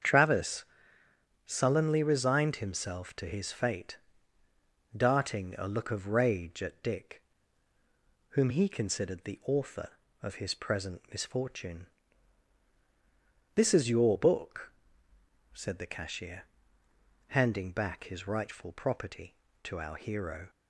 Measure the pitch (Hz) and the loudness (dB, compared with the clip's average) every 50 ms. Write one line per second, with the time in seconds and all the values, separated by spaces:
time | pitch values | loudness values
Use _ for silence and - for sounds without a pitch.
0 | - - - 143 151 156 135 95 80 - - - - _ _ _ _ - - _ | 2 6 6 8 8 8 4 2 0 -4 -8 -10 -12 _ _ _ _ -20 -20 _
1 | _ _ _ _ _ _ _ _ _ - - - 135 131 139 156 156 156 151 156 | _ _ _ _ _ _ _ _ _ -10 -2 0 2 4 4 4 2 2 2 2
2 | 151 151 151 131 123 131 131 147 151 151 135 - 113 98 90 - - 95 90 90 | 4 2 2 2 4 2 4 4 2 0 -2 -4 -6 -6 -6 -6 -6 -6 -8 -8
3 | 87 - - - 98 87 95 101 92 - - - - 123 104 90 - - - - | -10 -10 -10 -10 -8 -6 -6 -6 -6 -8 -4 -2 -2 -2 -2 -4 -10 -16 -20 -20
4 | _ _ _ _ _ _ _ _ _ _ _ _ _ _ _ _ _ _ - 104 | _ _ _ _ _ _ _ _ _ _ _ _ _ _ _ _ _ _ -2 2
5 | 127 123 135 139 135 - - 104 92 90 92 - 92 98 104 117 - - 117 101 | 4 4 4 4 2 0 -4 -6 -6 -6 -8 -6 -6 -4 -4 -4 -2 -4 -6 -6
6 | 92 101 107 117 127 123 104 90 85 82 - - 95 87 - _ - 120 104 90 | -4 0 2 4 4 4 2 0 -4 -10 -8 -8 -8 -8 -8 _ -6 -4 -4 -4
7 | - _ - - _ _ _ _ _ _ _ _ _ _ _ _ _ _ _ _ | -10 _ -20 -20 _ _ _ _ _ _ _ _ _ _ _ _ _ _ _ _
8 | _ _ _ _ _ _ - 143 135 127 117 156 202 190 - - 113 95 - - | _ _ _ _ _ _ 2 2 2 2 4 2 0 0 0 -4 -4 -4 -2 -4
9 | 101 90 92 85 _ - 95 - - - 139 143 135 - - - - - - _ | -4 -6 -6 -8 _ -10 -12 -8 -4 0 0 0 0 -4 -8 -10 -10 -10 -14 _
10 | _ _ _ _ - 104 - - 101 95 - _ - - 110 98 92 98 90 - | _ _ _ _ -10 -10 -8 -6 -6 -8 -6 _ -2 -2 -2 0 0 -6 -10 -12
11 | _ _ - 104 - - - 127 131 127 - - - 90 85 85 95 _ _ _ | _ _ -8 -8 -8 -4 -4 -4 -4 -4 -8 -10 -10 -10 -10 -12 -14 _ _ _
12 | _ _ _ _ _ _ _ _ _ _ _ _ _ _ _ _ _ _ _ _ | _ _ _ _ _ _ _ _ _ _ _ _ _ _ _ _ _ _ _ _
13 | _ _ _ _ _ _ _ _ _ _ _ - 226 - - - 127 117 117 117 | _ _ _ _ _ _ _ _ _ _ _ 4 4 6 6 6 6 6 4 6
14 | 120 113 101 95 - 165 180 - 80 - _ - - - _ _ _ _ _ _ | 6 6 6 6 6 6 6 4 -2 -12 _ -16 -16 -16 _ _ _ _ _ _
15 | _ _ - - _ _ _ _ _ _ - - - 107 92 90 90 - - - | _ _ -20 -20 _ _ _ _ _ _ -16 -8 -6 -6 -6 -6 -8 -10 -8 -10
16 | 85 - - - 90 87 87 87 - _ _ _ _ _ _ _ _ _ _ _ | -10 -8 -8 -10 -10 -10 -12 -14 -16 _ _ _ _ _ _ _ _ _ _ _
17 | _ _ _ _ _ _ - 139 127 120 104 101 92 92 87 - 107 92 87 - | _ _ _ _ _ _ 4 4 4 4 2 -2 -6 -4 -2 -2 -2 -2 -4 -8
18 | - - 92 90 95 98 104 110 104 - - - - 92 - - - 135 - - | -12 -10 -10 -8 -6 -4 -2 -2 -4 -6 -10 -12 -12 -12 -12 -4 -2 -2 -2 -2
19 | - 98 - - 87 90 _ _ _ _ _ _ _ - - 85 78 78 78 - | -6 -12 -12 -14 -16 -18 _ _ _ _ _ _ _ -8 -6 -6 -6 -8 -10 -10
20 | - 113 107 104 95 82 78 82 87 - _ _ _ | -8 -6 -6 -4 -4 -6 -8 -10 -14 -16 _ _ _